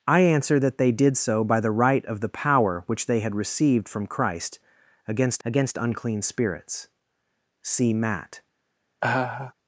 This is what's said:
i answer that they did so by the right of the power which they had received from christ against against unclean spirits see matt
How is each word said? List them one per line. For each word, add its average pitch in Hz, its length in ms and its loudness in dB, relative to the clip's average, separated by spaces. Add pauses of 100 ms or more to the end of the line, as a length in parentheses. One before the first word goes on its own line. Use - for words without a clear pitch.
i 165 140 4
answer 156 380 4
that 135 180 0
they 127 140 4
did 131 260 2
so 110 260 0
by 110 160 2
the 110 120 0
right 120 340 2
of 104 160 -6
the 110 80 -4
power 107 580 0
which 113 180 -4
they 117 140 0
had 107 160 -4
received 117 520 0
from 104 200 -6
christ 95 520 -4 (480)
against 117 380 -2
against 131 340 -2
unclean 113 440 -4
spirits - 680 -4 (720)
see 117 320 0
matt 110 480 -4 (1300)